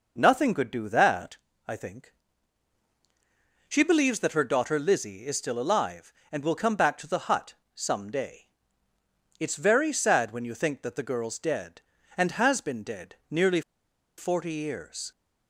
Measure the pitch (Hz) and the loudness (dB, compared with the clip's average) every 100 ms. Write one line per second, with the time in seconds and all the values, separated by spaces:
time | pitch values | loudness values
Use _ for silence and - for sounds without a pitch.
0 | _ - 165 262 285 151 117 123 107 120 | _ 4 6 6 2 0 -2 -4 0 4
1 | 190 92 - - _ _ - 113 98 107 | 4 2 -6 -18 _ _ -12 -10 -10 -14
2 | - _ _ _ _ _ _ _ _ _ | -20 _ _ _ _ _ _ _ _ _
3 | _ _ _ _ _ _ _ - 311 320 | _ _ _ _ _ _ _ 0 4 4
4 | 269 220 165 156 127 131 120 151 151 190 | 4 0 0 0 2 0 2 0 2 0
5 | 107 95 127 139 - 120 139 208 104 - | 0 -10 -8 -6 -4 -4 0 0 0 -6
6 | - _ _ 151 147 156 214 202 156 - | -20 _ _ -4 -2 0 0 2 2 0
7 | - 170 - 147 - - _ - - 117 | -6 -6 0 -2 -2 -20 _ -10 -4 -4
8 | 101 135 104 64 _ _ _ _ _ _ | -2 -6 -6 -12 _ _ _ _ _ _
9 | _ _ _ _ 156 - 175 240 311 262 | _ _ _ _ -8 0 4 4 2 0
10 | 220 143 113 117 120 113 160 139 123 127 | 4 4 2 -6 -8 -2 -2 -2 -6 -6
11 | 131 123 113 - 165 127 87 - _ _ | -4 -4 -4 -4 -4 -4 -6 -18 _ _
12 | _ - 180 185 254 254 - 117 107 101 | _ -2 -2 4 2 2 -4 -6 -8 -10
13 | 90 - _ 151 185 175 - _ _ _ | -12 -20 _ 2 2 2 -2 _ _ _
14 | _ - - 175 170 156 151 110 76 - | _ -10 -2 -2 -2 -6 -6 -8 -10 -12
15 | - _ _ _ | -14 _ _ _